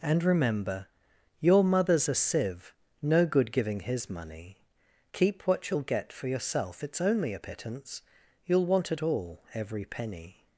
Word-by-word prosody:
And 165 +1 +1
remember: 110 - +1 0.5
Your 190 +5 +7
mother's 185 -5 +4
a - - 0
sieve, 90 -2 0 0.3
no 160 +4 +5
good 135 -9 +2
giving 105 -6 -1
his 125 +4 -4
money; 85 0 -12 0.6
keep 190 +1 +1
what 185 0 +1
you'll - - -1
get 135 - -3
for 130 - -8
yourself 115 -7 -3
it's 145 +3 -5
only 195 - +1
a 95 - -8
pittance, 125 +7 -10 0.4
you'll 180 0 +3
want 185 -3 +1
it 160 -1 -4
all 85 - -3
every 110 -2 -6
penny." 95 -7 -10
130 Hz, 155 wpm, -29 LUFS, -, 0.6 s, Your